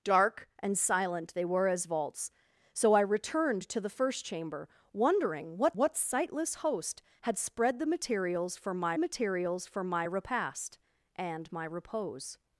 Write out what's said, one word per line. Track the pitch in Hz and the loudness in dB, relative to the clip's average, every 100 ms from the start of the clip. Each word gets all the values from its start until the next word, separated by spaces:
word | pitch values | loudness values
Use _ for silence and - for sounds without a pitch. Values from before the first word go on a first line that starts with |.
Dark | 202 190 202 - - - | 6 6 6 2 -20 -6
and | 202 196 | -2 0
silent | - 185 185 175 165 | 2 2 2 -2 -4
they | 175 | -2
were | 175 185 190 | 0 2 2
as | 180 | 2
vaults; | 165 160 147 - - _ _ _ _ | 0 0 0 -4 -10 _ _ _ _
so | - 220 | 2 6
I | 208 | 6
returned | 202 214 - 320 320 202 - | 6 0 0 0 2 0 -2
to | 233 | -4
the | 202 | -4
first | - 262 - | -2 -2 -2
chamber, | - 175 165 147 156 _ _ | -6 -6 -6 -8 -10 _ _
wondering | 196 262 392 247 156 160 170 | 2 4 4 2 -2 -8 0
what | 294 190 | 0 2
what | 302 - | 0 0
sightless | - 254 - 285 330 - | -2 -2 -2 -2 -4 -2
host | 320 214 - - _ _ | -2 -2 -4 -10 _ _
had | - 208 | -4 -2
spread | - - 233 247 | -4 0 0 2
the | |
materials | 311 330 - 208 180 175 180 - | -2 -2 0 0 2 0 -2 -4
for | 202 | -4
my | 185 170 170 | -2 0 0
materials | 339 - 214 180 175 180 - | -2 -2 -2 0 0 -2 -4
for | 202 | -4
my | 185 175 | -2 0
repast, | 170 190 - 247 156 - - - _ _ _ - | 0 -4 -2 -4 -2 -6 -12 -14 _ _ _ -6
and | 180 160 160 | -6 -6 -6
my | 165 | -6
repose. | 156 170 - 220 185 127 - - _ | -6 -6 -6 -6 -4 -8 -12 -14 _